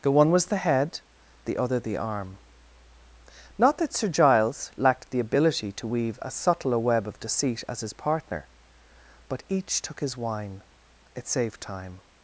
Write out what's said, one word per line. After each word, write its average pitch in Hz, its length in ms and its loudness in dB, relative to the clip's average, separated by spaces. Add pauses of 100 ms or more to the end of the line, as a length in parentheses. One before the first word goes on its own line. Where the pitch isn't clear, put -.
The 143 100 2
one 147 200 8
was 175 160 4
the 202 100 -2
head; 156 440 0 (440)
the - 120 -2
other 123 220 0
the 110 180 -4
arm. 98 420 -6 (1160)
Not 262 200 4
that 330 160 -2
Sir - 140 -2
Giles 135 680 4
lacked 127 360 2
the 127 80 0
ability 131 540 0
to - 140 -8
weave 117 360 -2
as 131 120 -8
subtle 160 400 0
a 117 60 2
web 113 280 2
of 104 120 -12
deceit 117 480 -4
as - 140 -8
his 110 120 -8
partner; 151 540 -4 (800)
but 127 200 -6
each - 340 -4
took - 180 -12
his 131 160 -4
wine. 107 480 -6 (520)
It 123 120 -12
saved 117 320 -2
time. 95 420 -12 (220)